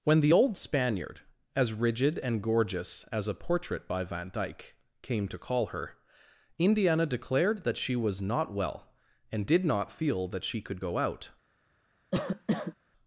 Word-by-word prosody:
When 155 +1 +6
the 150 +2 +6
old 220 +4 +7
Spaniard, 125 - 0 0.3
as 125 -5 +2
rigid 120 +7 +2
and 115 -5 -1
gorgeous 115 0 +1
as 110 -1 -1
a 105 - 0
portrait 175 - -3
by 95 0 -2
Van 90 0 -7
Dyck, - - -6 0.3
came 105 -6 -2
to - - -8
call 125 -3 -1
her, - - -8 0.6
Indiana 175 -3 +4
declared 150 - 0
that - - +1
she 125 -1 0
was 105 -4 -1
not 115 +10 0
well 100 -2 -4 0.4
and 105 -2 -3
did 175 - +4
not 105 -10 +1
feel 140 - -1
that 95 0 -5
she 110 - -2
could 95 -2 -8
go 90 -2 -3
out. - - -3
120 Hz, 155 wpm, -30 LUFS, 100-155 Hz, 0.6 s, old